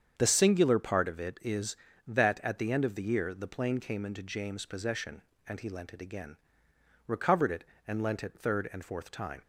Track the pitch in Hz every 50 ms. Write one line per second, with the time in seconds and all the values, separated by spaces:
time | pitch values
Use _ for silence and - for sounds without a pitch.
0 | _ _ _ - 120 - - - 196 196 202 180 175 131 120 110 - - 101 95
1 | 90 87 82 82 85 90 90 - - 123 107 104 104 107 - _ - - _ _
2 | _ - 113 127 117 104 104 - - 120 110 - 113 110 123 139 139 123 101 104
3 | 95 104 120 107 82 90 92 95 101 95 - - 123 123 127 127 - - 113 101
4 | 101 101 101 107 95 95 - 107 101 101 98 101 - _ - 95 104 117 113 -
5 | - - 73 - _ _ _ _ _ - 104 - - 110 92 90 90 - - 90
6 | 92 95 104 98 85 73 78 _ _ _ _ _ _ _ _ _ _ _ _ _
7 | _ - 117 - - - 185 180 151 107 85 82 - _ - _ _ - 104 110
8 | 110 110 107 - - 101 _ - - 120 104 104 98 - - 95 87 - 98 87
9 | - - - - 107 80 69 67 _